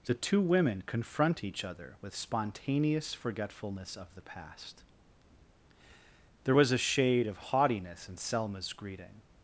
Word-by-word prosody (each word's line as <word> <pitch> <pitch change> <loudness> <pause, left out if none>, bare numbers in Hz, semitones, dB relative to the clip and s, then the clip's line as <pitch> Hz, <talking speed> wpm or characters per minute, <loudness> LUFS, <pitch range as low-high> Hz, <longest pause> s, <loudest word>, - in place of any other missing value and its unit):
The 120 - +1
two 200 +11 +2
women 170 - +3
confront 150 +7 0
each 95 -3 -5
other - - -11
with - - -12
spontaneous 140 +8 -1
forgetfulness 105 -3 -7
of - - -16
the - - -17
past. - - -15 1.6
There 130 - +3
was 145 -2 +7
a 130 - +4
shade 125 -3 +3
of 100 - -7
haughtiness 105 -9 0
in 90 - -14
Selma's 100 -3 -4
greeting. 100 +1 -13
115 Hz, 135 wpm, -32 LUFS, 100-140 Hz, 1.6 s, was